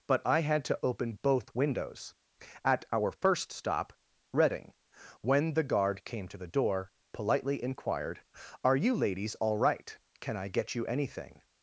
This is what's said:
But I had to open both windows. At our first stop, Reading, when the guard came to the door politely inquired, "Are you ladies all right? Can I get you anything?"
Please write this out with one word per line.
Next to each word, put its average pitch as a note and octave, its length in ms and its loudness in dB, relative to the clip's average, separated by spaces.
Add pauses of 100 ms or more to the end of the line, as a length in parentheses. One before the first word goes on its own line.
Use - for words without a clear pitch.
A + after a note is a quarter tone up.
But C3 180 2
I C#3+ 160 4
had D3+ 240 0
to - 160 0
open A#2 400 -2
both C3+ 320 2
windows. G2+ 600 -2 (500)
At C3+ 260 2
our G#2+ 200 2
first - 400 0
stop, - 420 -4 (400)
Reading, C#3 400 0 (480)
when D3 320 2
the D#3+ 80 2
guard G2+ 440 2
came G2+ 240 -6
to F#2+ 100 -14
the F2+ 80 -8
door G2 440 0 (220)
politely C3 480 0
inquired, F2 640 -4 (400)
"Are C3 120 6
you G#3+ 200 2
ladies G#2 400 0
all A2 240 0
right? - 400 0 (220)
Can A2+ 160 -4
I G2 100 -6
get G#2+ 260 -2
you A#2 120 -2
anything?" B2 580 -6 (200)